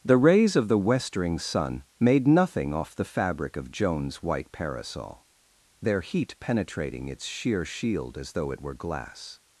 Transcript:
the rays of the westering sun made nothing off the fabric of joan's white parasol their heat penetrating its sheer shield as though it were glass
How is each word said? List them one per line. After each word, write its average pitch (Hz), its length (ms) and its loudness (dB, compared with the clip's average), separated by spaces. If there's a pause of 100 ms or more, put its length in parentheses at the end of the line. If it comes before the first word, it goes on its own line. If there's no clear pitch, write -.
the 127 140 6
rays 185 380 6
of 120 120 2
the 107 120 4
westering 95 580 0
sun 69 460 -4 (160)
made 123 280 6
nothing 147 460 4
off - 220 -6
the 98 100 -4
fabric 80 500 -4
of 65 140 -8
joan's 76 540 -2
white 78 280 -4
parasol 60 760 -10 (520)
their 101 220 0
heat - 380 -2
penetrating 71 680 -4
its 67 200 -10
sheer 104 380 -2
shield 80 520 -4
as 69 140 -10
though 78 180 -2
it 65 120 -6
were 71 120 -8
glass - 680 -10 (180)